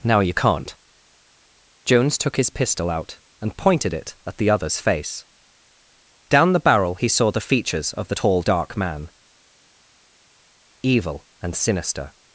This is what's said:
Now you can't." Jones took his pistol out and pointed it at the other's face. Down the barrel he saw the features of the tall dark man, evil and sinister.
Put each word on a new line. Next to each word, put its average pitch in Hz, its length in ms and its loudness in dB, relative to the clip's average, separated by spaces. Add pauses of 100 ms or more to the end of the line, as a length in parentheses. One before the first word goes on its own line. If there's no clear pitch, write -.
Now 117 160 4
you 92 140 2
can't." 82 420 0 (1080)
Jones 127 320 4
took - 200 -4
his 131 120 0
pistol 90 400 -2
out 82 300 -6 (200)
and - 180 -6
pointed 165 360 0
it - 220 -10 (100)
at - 120 -10
the 104 120 2
other's 98 300 0
face. - 460 -4 (1040)
Down 160 240 6
the 180 60 2
barrel 101 360 2
he 117 160 -2
saw 110 220 2
the 113 100 -2
features - 540 -2
of 98 120 -6
the 104 80 -4
tall 95 300 0
dark 87 360 -2
man, 80 360 -6 (1700)
evil 95 440 0 (160)
and 87 140 -6
sinister. 82 580 -4 (200)